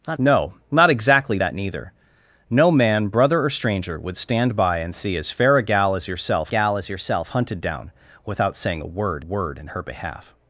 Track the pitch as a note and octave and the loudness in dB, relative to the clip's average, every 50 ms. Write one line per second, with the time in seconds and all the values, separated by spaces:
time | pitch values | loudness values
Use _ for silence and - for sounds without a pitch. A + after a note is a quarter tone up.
0 | _ - E3 D3 B2+ C#3+ C#3 G2+ D2 F2 - _ _ _ C#3 D#3 F3 E3+ C#3+ A2+ | _ -8 -4 2 4 4 4 4 2 -2 -8 _ _ _ 4 4 6 6 4 4
1 | A2 C3+ C#3 C#3 C3+ - G#2+ F#2+ F#2 E2+ C2 F#2 G2 G2 F2 D2 A#1+ - _ _ | 4 4 4 4 4 0 -2 0 0 -2 -2 -4 -6 -6 -6 -8 -12 -12 _ _
2 | _ _ _ _ _ _ _ _ _ _ A#2 C3 D#3+ F3+ E3 C3+ A#2+ A2 G#2+ G#2+ | _ _ _ _ _ _ _ _ _ _ 4 4 6 6 6 4 4 4 4 2
3 | G#2 G2+ G2+ A#2 C3 C#3+ E3 E3 C3+ D3 C#3 - - A#2 G2+ F#2+ F2 F2+ E2 D2+ | 0 0 2 4 4 4 4 0 0 -2 -2 -2 -2 -2 -2 -2 -4 -6 -8 -8
4 | D#2+ F2+ F2+ - - - A#2+ A2+ B2 B2 G#2+ G#2+ F#2+ F2+ F2 E2+ E2 F2 E2+ - | -8 -8 -6 -6 -4 -2 0 0 0 0 2 2 2 2 2 -2 -4 -4 -4 -4
5 | - G#2 F2+ E2 D#2 - - - B2 C3 C#3+ C3+ A2 G#2+ G#2 G2+ G2 G2 F#2+ F#2 | -4 -2 -2 -2 -4 -4 0 2 4 4 4 4 2 2 2 2 2 2 0 -2
6 | - - F2+ F2 - - G#2+ E2+ D#2 - A2+ A2 G#2 G#2 G2+ G2+ F#2 - G2 F#2 | -4 -6 -6 -4 -2 -2 0 -2 -2 -2 0 0 0 0 0 -2 -4 -6 -8 -8
7 | - - A2+ F2 E2 - - B2+ A#2 - A2 E2 E2 F2 D#2 B1+ A1 E2 _ _ | -4 -2 -2 -2 -4 -2 -2 -2 -2 -2 -4 -6 -6 -6 -6 -8 -12 -16 _ _
8 | _ - - - _ A2 G2+ - G#2 G2 - - - G2+ F2 D#2+ D2 D#2+ E2+ F#2+ | _ -20 -20 -16 _ -8 -2 0 0 0 0 -2 -4 -2 -4 -4 -8 -8 -6 -4
9 | G#2+ G2 E2 C#2+ D2 E2 F#2+ G2+ F#2 D#2 C2+ C#2 D2 E2 - F#2 - C2 B1 - | -4 -2 -4 -6 -6 -6 -4 -4 -4 -4 -6 -10 -14 -10 -10 -10 -10 -10 -12 -10
10 | - E2 - - - - _ _ _ | -10 -10 -10 -12 -18 -20 _ _ _